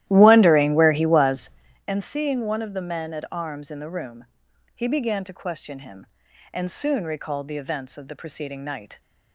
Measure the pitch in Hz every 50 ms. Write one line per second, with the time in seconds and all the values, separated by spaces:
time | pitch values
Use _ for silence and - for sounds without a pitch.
0 | _ _ 196 190 208 214 226 226 202 175 156 147 147 147 147 156 160 160 147 147
1 | 160 160 165 156 139 135 135 135 - - _ _ _ _ _ _ _ - 196 202
2 | 196 - - 294 302 294 269 247 226 208 214 220 226 208 190 190 180 175 175 165
3 | 160 160 160 156 - - - 175 170 160 147 147 147 - 151 143 147 160 180 180
4 | 143 120 117 120 120 _ _ _ _ _ _ _ _ _ _ _ 233 240 269 302
5 | 233 233 214 196 185 - 180 - - 180 165 - - - 143 135 139 123 98 95
6 | - _ _ _ _ _ _ _ - _ - 180 180 180 - - - 294 294 233
7 | 175 160 156 147 - 165 143 143 143 143 147 147 135 156 156 139 131 127 - 156
8 | 139 139 156 - - 156 - - 147 139 139 135 139 147 143 117 104 - - _
9 | _ _ _ _ _ _